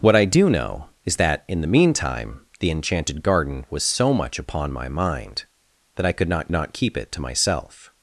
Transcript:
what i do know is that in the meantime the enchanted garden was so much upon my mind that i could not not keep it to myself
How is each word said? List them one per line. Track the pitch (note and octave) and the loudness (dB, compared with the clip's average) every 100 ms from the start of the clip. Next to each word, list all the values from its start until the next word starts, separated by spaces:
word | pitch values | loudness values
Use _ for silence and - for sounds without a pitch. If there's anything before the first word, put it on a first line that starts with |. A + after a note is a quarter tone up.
what | A2 | 8
i | G#2+ | 6
do | G2+ D3+ G3 | 6 6 4
know | F2+ G#1+ G1+ - _ | 2 -2 -8 -14 _
is | - - | -6 0
that | E2 D2 - | 2 0 -4
in | F2+ | -4
the | D#2 | 2
meantime | B2 E3+ - C2+ A#1+ G#1+ A1+ _ _ | 4 4 2 -4 -6 -10 -14 _ _
the | F2+ | -2
enchanted | D#2+ - F2 D2+ D2 | 0 -2 -2 -2 -4
garden | G2+ F#2 C#2 C#2 - | 2 2 0 -6 -8
was | D2+ | -4
so | - - B2+ | -4 0 2
much | B2+ C#2+ - | 2 -2 -8
upon | - D#2 D2 | -6 -4 -4
my | B1+ B1+ | -6 -6
mind | D2 F2+ C#3 G2+ - - _ _ _ _ | -2 -2 -2 -8 -12 -14 _ _ _ _
that | - F2+ | -4 -2
i | |
could | - E2+ | 0 -2
not | E2+ - | -2 -2
not | E2 D2+ | -2 -4
keep | - B2+ - | -4 -4 -4
it | - | -8
to | - | -8
myself | C2 A#1+ - D#2 - - - _ | -6 -2 0 -2 -6 -20 -20 _